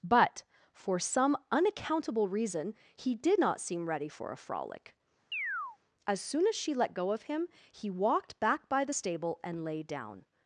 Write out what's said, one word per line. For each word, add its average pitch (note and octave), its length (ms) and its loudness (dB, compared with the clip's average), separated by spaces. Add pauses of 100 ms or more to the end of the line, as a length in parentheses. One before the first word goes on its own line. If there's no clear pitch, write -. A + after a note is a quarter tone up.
But, G#3 400 6 (300)
for F#3 260 -2
some - 380 2 (140)
unaccountable D4+ 760 2
reason, F#3+ 460 -2 (220)
he B3+ 200 -2
did F4+ 260 4
not A#3 220 4
seem E3+ 280 -4
ready D3+ 200 -2
for - 240 -8
a C3 40 -6
frolic. B1 580 -8 (1120)
As G3+ 120 0
soon E4 280 0
as A4 80 0
she - 180 -4
let A#3+ 200 0
go F#3 180 -2
of A3 120 -4
him, D#4+ 240 -4 (240)
he - 180 -8
walked G#3 500 0
back A#3 280 0
by C#4 180 2
the C#4+ 80 -4
stable E3+ 540 -2
and E3 220 -6
lay D#3 180 -4
down. A#2 420 -8 (200)